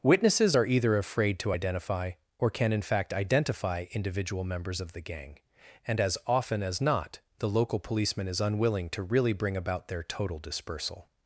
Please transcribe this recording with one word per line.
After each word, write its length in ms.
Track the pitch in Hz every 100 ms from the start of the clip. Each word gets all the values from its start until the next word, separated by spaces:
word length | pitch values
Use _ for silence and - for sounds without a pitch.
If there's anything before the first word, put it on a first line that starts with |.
Witnesses 540 | 127 180 220 - 214
are 100 | 135
either 320 | 110 127 113 104
afraid 420 | - - 104 95
to 120 | 104
identify 600 | 90 92 92 - 92 92 - _ _
or 120 | 117
can 200 | - 113
in 120 | 107
fact 320 | - 104 95
identify 720 | 95 98 131 160 110 95 87 90
individual 520 | 113 98 95 92 95
members 340 | 92 90 90 90
of 140 | 85
the 80 | -
gang, 380 | 78 80 69 71 _ _ - - -
and 120 | 110
as 200 | 98 - -
often 360 | 127 - 107
as 200 | 95 90
not 380 | 139 120 73 - _ _
the 100 | 107
local 300 | 107 117 107
policeman 500 | - 107 104 - 95
is 100 | 90
unwilling 520 | 104 104 117 101 85
to 100 | -
really 320 | 92 123 120
bring 240 | 98 101 95
about 320 | 87 90 -
their 140 | 87
total 340 | - - 98 80
dispersal. 680 | 76 - - 80 - - - _